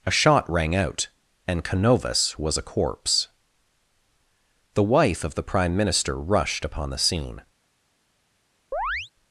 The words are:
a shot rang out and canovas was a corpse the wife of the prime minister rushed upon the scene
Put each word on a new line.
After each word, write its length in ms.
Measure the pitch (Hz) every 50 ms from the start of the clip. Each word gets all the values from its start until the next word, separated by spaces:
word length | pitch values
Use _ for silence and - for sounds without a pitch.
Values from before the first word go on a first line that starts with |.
| _
a 80 | 104
shot 380 | - - - 156 147 131 - -
rang 260 | 80 85 80 78 85
out 340 | 98 92 69 - - - - _ _ _ _ _ _ _
and 180 | - 90 85 -
canovas 760 | - - 92 98 117 127 95 - 60 60 - - - - -
was 180 | 76 78 71
a 60 | 69 -
corpse 640 | - - 107 87 64 50 _ _ - - - - - _ _ _ _ _ _ _ _ _ _ _ _ _ _ _ _ _ _ _ _ _ _ _ _ _ _ _ _ _
the 100 | 107 101
wife 400 | 101 123 156 160 110 82 - -
of 120 | 82 -
the 80 | - 82
prime 340 | - - 98 90 85 87
minister 400 | 98 107 98 87 - - - 67
rushed 480 | 67 73 85 104 95 69 - - - -
upon 240 | 76 - 82 76 69
the 80 | 67
scene 460 | - - - 92 82 69 62 55 - - _ _ _ _ _ _ _ _ _ _ _ _ _ _ _ _ _ _ _ _ _ _ _ _ _ 539 659 880 - - - - - _ _ _ _